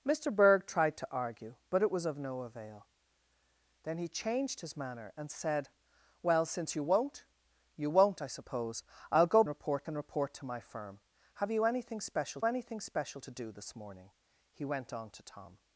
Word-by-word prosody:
Mister 295 +1 +1
Berg 200 -2 +8
tried 155 -5 +2
to - - -7
argue, 115 -1 -5
but 185 +3 +3
it 215 - +4
was 175 -2 -1
of 155 -3 -3
no 130 -3 -6
avail. 110 -4 -13 1.0
Then 160 +2 -5
he 170 - -3
changed 260 +8 -2
his 160 -3 -8
manner, 125 -7 -8
and 150 -1 -9
said: 150 -3 -2 0.5
"Well, 165 -2 +5
since 170 -1 -3
you 150 - -1
won't, 205 - +2 0.5
you 150 -1 -2
won't, 190 -1 +6
I 140 - -5
suppose. 115 -2 -5 0.3
I'll 170 +5 +6
go 220 0 +10
report 145 -1 -3
and 155 -2 -5
report 145 -1 -3
to - - -11
my 120 -2 -6
firm. 105 -4 -12 0.4
Have 200 +2 -2
you 220 0 +3
anything 230 -2 0
special 150 -6 -3
anything 235 -2 -1
special 145 -6 -4
to - - -12
do 120 -3 -9
this 105 +3 -9
morning?" 100 -4 -15 0.4
he 145 - -8
went 140 -3 -4
on 115 -3 -8
to 95 - -16
Tom. - - -17
150 Hz, 185 wpm, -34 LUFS, 125-195 Hz, 1.0 s, go